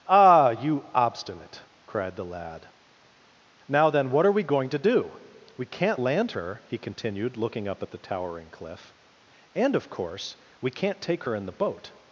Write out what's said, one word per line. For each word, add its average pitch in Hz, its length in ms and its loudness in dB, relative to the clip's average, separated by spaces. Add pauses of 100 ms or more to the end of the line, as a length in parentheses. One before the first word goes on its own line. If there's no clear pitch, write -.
"Ah, 180 440 10
you 135 440 -2
obstinate!" 113 680 -2 (220)
cried 92 300 -6
the 92 100 -8
lad. 85 420 -12 (1000)
"Now, 151 220 4
then, 139 220 0
what 151 140 4
are 202 60 6
we 202 120 0
going 139 260 0
to 147 100 -4
do? 175 320 0 (440)
We 127 100 -8
can't 180 360 -2
land 151 340 -2
her," 92 380 -8
he 120 100 -6
continued, 110 580 -6
looking 110 320 -6
up 92 140 -8
at 98 80 -10
the 107 80 -16
towering 85 520 -8
cliff, - 440 -16 (640)
"and, 247 180 0
of - 160 -4
course, 90 460 -10 (260)
we 131 80 -2
can't 190 320 -4
take 170 220 -4
her 123 120 -4
in 101 120 -6
the 92 80 -10
boat." - 400 -6 (180)